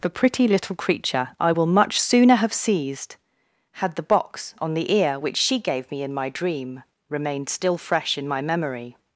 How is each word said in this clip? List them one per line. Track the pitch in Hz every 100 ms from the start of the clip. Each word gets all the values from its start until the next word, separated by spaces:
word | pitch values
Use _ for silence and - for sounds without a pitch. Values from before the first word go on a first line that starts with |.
The | 180
pretty | - 254 - 247
little | 196 -
creature | 185 - 175 - 131 127 -
I | 170
will | 165 165
much | 185 - -
sooner | - 247 247 240
have | 220
seized, | - - 190 139 139 - - _ _ _ _ _
had | - 190 160
the |
box | 156 202 - - - -
on | 160
the | 160 -
ear | 208 156 139
which | 143 -
she | - 262
gave | 185 131 127
me | 139
in | 139
my | 139 135
dream | - 180 151 127 127 - _ _
remained | 147 147 143 143
still | - 185 175
fresh | - 165 - -
in | 139
my | 135
memory. | 151 170 151 127 120 - _